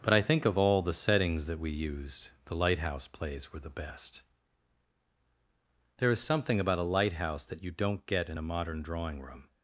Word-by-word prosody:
But 110 Hz, -, +5 dB
I 110 Hz, -, +9 dB
think 155 Hz, +7 st, +3 dB
of 105 Hz, -4 st, +4 dB
all 100 Hz, 0 st, +6 dB
the 85 Hz, -1 st, -1 dB
settings 85 Hz, -4 st, +3 dB
that 85 Hz, -1 st, -5 dB
we 80 Hz, -1 st, -4 dB
used, 75 Hz, -3 st, -6 dB, 0.2 s
the 85 Hz, -, -7 dB
lighthouse 85 Hz, -6 st, 0 dB
plays 70 Hz, -4 st, -8 dB
were -, -, -9 dB
the -, -, -13 dB
best. -, -, -10 dB, 1.8 s
There 125 Hz, -, +5 dB
is 120 Hz, -2 st, +3 dB
something 145 Hz, -8 st, +2 dB
about 95 Hz, -2 st, +2 dB
a -, -, +1 dB
lighthouse 85 Hz, -5 st, 0 dB
that 80 Hz, -, -11 dB
you 90 Hz, -, -7 dB
don't 100 Hz, +3 st, -2 dB
get 90 Hz, -5 st, +1 dB
in 80 Hz, 0 st, -7 dB
a -, -, -6 dB
modern 85 Hz, -1 st, -4 dB
drawing 85 Hz, -2 st, -6 dB
room. 65 Hz, -1 st, -16 dB
85 Hz, 195 wpm, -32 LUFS, 80-100 Hz, 1.8 s, I